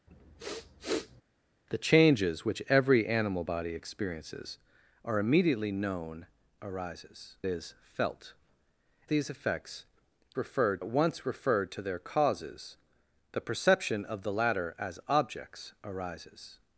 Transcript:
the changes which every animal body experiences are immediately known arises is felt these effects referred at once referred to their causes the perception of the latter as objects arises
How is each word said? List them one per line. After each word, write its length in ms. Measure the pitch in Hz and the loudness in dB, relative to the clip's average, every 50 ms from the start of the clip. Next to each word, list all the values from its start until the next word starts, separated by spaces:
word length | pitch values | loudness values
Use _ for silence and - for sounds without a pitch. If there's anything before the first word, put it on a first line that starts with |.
| _ - - - - - - - - - - - - - - - - - - - - - - - _ _ _ _ _ _ _ _ _ _ | _ -20 -20 -20 -20 -20 -20 -14 -10 -10 -10 -10 -12 -16 -20 -14 -4 -2 -2 -2 -2 -6 -20 -20 _ _ _ _ _ _ _ _ _ _
the 80 | - | -8
changes 680 | 110 - - 160 160 160 156 143 104 98 87 80 80 - | -4 2 4 6 8 8 8 6 4 2 0 -2 -2 -4
which 180 | 113 95 - 107 | -4 -4 -4 0
every 380 | - 135 135 131 135 131 117 104 | 4 4 4 6 6 6 6 6
animal 380 | 101 113 113 107 104 95 90 | 2 0 0 0 0 0 -2
body 320 | 82 80 85 85 85 85 82 | -2 -2 -2 -2 -2 -4 -6
experiences 840 | 80 - - - - 107 92 85 78 71 - - - - - - _ _ _ _ _ _ _ _ _ - | -6 -8 -12 -6 -4 -4 -4 -4 -8 -10 -10 -12 -10 -10 -12 -14 _ _ _ _ _ _ _ _ _ -6
are 160 | 117 110 104 | -2 0 0
immediately 520 | 101 113 139 180 185 170 131 107 107 104 | 2 4 4 4 4 4 2 0 -2 -4
known 560 | 98 98 101 101 95 87 82 80 80 80 87 _ _ _ _ _ _ _ | -2 -2 -2 -2 -2 -4 -6 -8 -10 -12 -14 _ _ _ _ _ _ _
arises 760 | - 101 92 95 90 87 82 - - - - - - - - _ - | -12 -8 -8 -6 -6 -8 -10 -12 -16 -18 -18 -20 -20 -20 -16 _ -4
is 280 | 95 90 82 - - - _ | -4 -2 -4 -6 -12 -16 _
felt 520 | _ _ _ - 120 80 - _ - - - _ _ _ _ _ _ _ _ _ _ _ _ _ _ | _ _ _ -2 -2 -2 -2 _ -18 -20 -20 _ _ _ _ _ _ _ _ _ _ _ _ _ _
these 240 | - 156 151 139 - | 0 0 0 0 -2
effects 560 | 135 - - - 87 80 - - - - - _ _ _ _ _ _ _ _ _ _ | -8 -4 -2 -2 -2 -2 -6 -12 -16 -16 -18 _ _ _ _ _ _ _ _ _ _
referred 440 | 131 113 - - 135 123 104 98 87 | -6 -6 -2 2 4 4 4 4 0
at 100 | 92 110 | -4 -2
once 380 | 113 139 160 170 - - - | 2 2 2 2 0 -2 -6
referred 440 | 131 113 - - 135 120 101 95 - | -6 -6 -2 0 2 2 2 2 -2
to 100 | - - | -6 -6
their 160 | 95 98 90 87 | -4 -4 -4 -6
causes 800 | _ - - 151 151 135 101 80 80 71 - - - - - _ _ _ _ _ _ _ _ _ _ _ | _ -2 2 4 4 4 2 0 -6 -12 -12 -12 -16 -18 -20 _ _ _ _ _ _ _ _ _ _ _
the 100 | - 120 | -6 -6
perception 640 | - - 113 - - 185 190 185 - - 117 104 101 | -4 -4 -6 2 6 6 6 6 4 -2 -2 -4 -2
of 160 | - 110 98 | -6 -8 -6
the 100 | 95 107 | -4 -4
latter 420 | 98 104 117 117 110 95 87 82 - - | 0 0 2 2 2 0 -2 -4 -6 -6
as 200 | 104 95 85 - _ | -8 -8 -8 -10 _
objects 680 | - 135 151 131 - - - 64 - - - - - - _ - | 0 2 2 2 0 -8 -12 -12 -12 -16 -16 -16 -18 -18 _ -12
arises 720 | 107 95 92 90 90 85 82 - 78 - - - - - _ _ _ _ | -8 -6 -6 -6 -6 -8 -10 -14 -20 -20 -20 -20 -20 -20 _ _ _ _